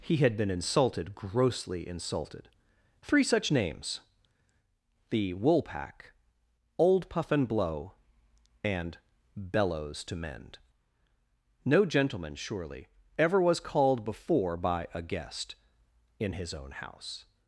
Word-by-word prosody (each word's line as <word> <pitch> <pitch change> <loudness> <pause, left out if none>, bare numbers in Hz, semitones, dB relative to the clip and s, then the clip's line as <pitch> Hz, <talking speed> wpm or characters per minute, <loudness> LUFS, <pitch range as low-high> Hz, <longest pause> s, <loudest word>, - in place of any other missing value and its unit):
He 165 - +1
had 125 -7 +5
been 105 -2 0
insulted 95 +2 +1
grossly 105 -5 -1
insulted. 90 -2 -7 0.5
Three 295 -2 +5
such 230 - +2
names 130 -8 0 1.1
the 100 -6 0
'Woolpack,' 145 - 0 0.7
'Old 180 +2 +6
puff 165 -4 -4
and 145 -4 +4
blow,' 85 -10 -2 0.7
and 85 -5 -3 0.4
'Bellows 90 -7 -2
to - - -7
mend' 80 -2 -11 1.1
no 155 +11 +6
gentleman, 135 - 0
surely, 70 - -8 0.3
ever 170 +5 +5
was 175 -1 +5
called 135 -9 +2
before 95 -5 0
by 85 -1 -1
a 85 - -6
guest, 85 - -7 0.6
in - - -2
his 85 -2 -7
own 70 -3 -13
house. - - -11
105 Hz, 115 wpm, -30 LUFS, -, 1.1 s, Old